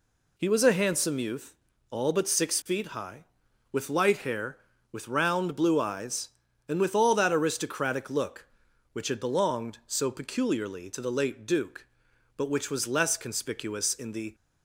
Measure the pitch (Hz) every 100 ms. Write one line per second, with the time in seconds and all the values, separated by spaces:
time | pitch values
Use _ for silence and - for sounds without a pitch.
0 | _ _ _ _ 180 220 247 180 196 170
1 | 165 139 113 127 - _ _ _ _ 117
2 | 135 175 190 - - - - 185 185 117
3 | 95 123 - _ _ _ _ 135 135 151
4 | 196 202 139 110 117 - _ _ _ 110
5 | - 131 170 180 185 143 165 156 110 98
6 | 123 - - _ _ _ - 160 190 208
7 | 233 220 185 165 160 - 160 - 135 131
8 | - 139 113 - - _ _ _ _ 117
9 | - 120 123 147 190 123 113 - _ -
10 | 135 123 127 - 254 127 104 95 92 -
11 | 123 127 139 - 110 151 101 - - _
12 | _ _ _ - 139 143 - 135 117 139
13 | 165 - 123 107 - 110 110 104 - -
14 | 117 110 110 - _ _